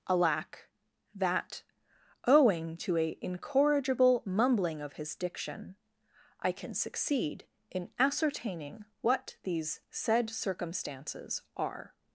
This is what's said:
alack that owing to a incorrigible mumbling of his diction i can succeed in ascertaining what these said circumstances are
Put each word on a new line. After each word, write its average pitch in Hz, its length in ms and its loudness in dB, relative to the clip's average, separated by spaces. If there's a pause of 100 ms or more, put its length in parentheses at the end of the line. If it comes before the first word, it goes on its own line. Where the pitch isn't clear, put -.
alack 170 600 0 (460)
that 180 480 -2 (640)
owing 190 500 6
to 170 200 0
a 160 240 0
incorrigible 254 1040 2
mumbling 190 560 2
of 147 120 -8
his 151 220 -8
diction 175 640 -6 (640)
i 190 100 0
can - 220 -10
succeed - 720 -2 (260)
in 180 280 -4
ascertaining 233 880 -2 (160)
what - 420 0
these 165 380 -2 (100)
said 226 400 0
circumstances - 1120 -6 (140)
are - 400 -6 (180)